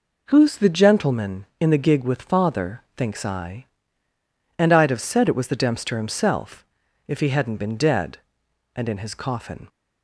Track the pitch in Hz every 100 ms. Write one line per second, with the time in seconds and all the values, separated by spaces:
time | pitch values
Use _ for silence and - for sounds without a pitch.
0 | _ _ - 285 302 - 202 165 202 208
1 | 143 120 101 95 - _ 160 151 135 147
2 | 123 123 - 185 180 110 87 113 _ -
3 | 120 - 107 95 87 104 - _ _ _
4 | _ _ _ _ _ - 165 165 151 120
5 | - 240 240 - 127 123 127 117 - 117
6 | 110 - 208 113 113 - _ _ _ _
7 | - 143 147 143 120 107 104 110 156 117
8 | 78 - _ _ _ _ _ - 117 101
9 | 104 - - 117 - 82 - _ _ _